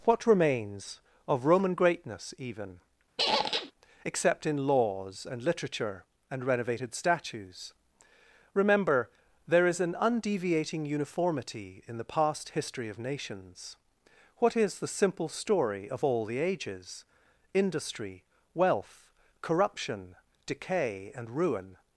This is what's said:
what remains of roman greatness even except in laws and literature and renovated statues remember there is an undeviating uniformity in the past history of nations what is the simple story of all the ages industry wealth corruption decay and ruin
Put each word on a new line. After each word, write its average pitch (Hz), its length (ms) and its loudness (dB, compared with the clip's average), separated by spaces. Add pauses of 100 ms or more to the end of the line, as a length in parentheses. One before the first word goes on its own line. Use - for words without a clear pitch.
what 233 220 4
remains 127 720 2 (280)
of 131 180 0
roman 180 300 6
greatness 170 640 0
even 101 380 -10 (1300)
except - 400 0
in 147 200 0
laws 98 640 0
and 123 120 -8
literature 123 640 -4 (260)
and 131 140 -6
renovated 120 500 -2
statues 117 800 -4 (800)
remember 196 560 4 (360)
there 175 220 6
is 175 140 2
an 170 180 2
undeviating 185 840 0
uniformity 143 1000 -2
in 117 120 -10
the 113 80 -8
past 151 440 0
history 135 380 -6
of 104 100 -8
nations 110 760 -10 (600)
what 233 180 2
is 220 240 0
the 147 80 -6
simple 180 400 0
story 110 640 0
of 127 120 -4
all 120 240 2
the 117 140 -4
ages 143 640 -6 (500)
industry 143 680 -2 (320)
wealth 156 460 0 (400)
corruption 123 720 -2 (320)
decay 123 680 -4
and 117 160 -10
ruin 113 480 -2 (200)